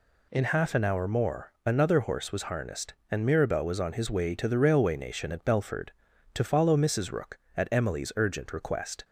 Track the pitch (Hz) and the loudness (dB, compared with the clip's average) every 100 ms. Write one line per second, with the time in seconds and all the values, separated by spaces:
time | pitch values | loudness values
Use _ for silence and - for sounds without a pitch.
0 | _ _ _ 135 127 156 160 131 101 95 | _ _ _ -2 0 0 0 0 0 0
1 | 92 113 107 64 - _ 113 123 160 165 | 0 0 0 -4 -12 _ 0 2 4 4
2 | - 65 - 101 - 82 62 - - - | 2 -4 -4 -8 -6 -6 -6 -10 -12 -14
3 | _ 107 113 160 135 80 78 92 87 80 | _ -2 2 4 4 2 0 -2 -2 -2
4 | 113 98 87 87 113 120 147 151 101 71 | -2 0 -2 -2 0 4 4 6 4 0
5 | 64 - 76 85 - 110 - - - _ | -6 -8 -6 -4 0 0 0 -10 -10 _
6 | _ _ - - - 147 165 151 151 - | _ _ -12 -4 2 4 4 4 4 0
7 | 85 53 - - _ - 92 120 113 78 | -4 -6 -10 -18 _ -4 0 0 0 -2
8 | 67 - 107 82 62 82 - - - - | -4 -2 -2 -2 -8 -10 -4 -6 -6 -12
9 | - | -14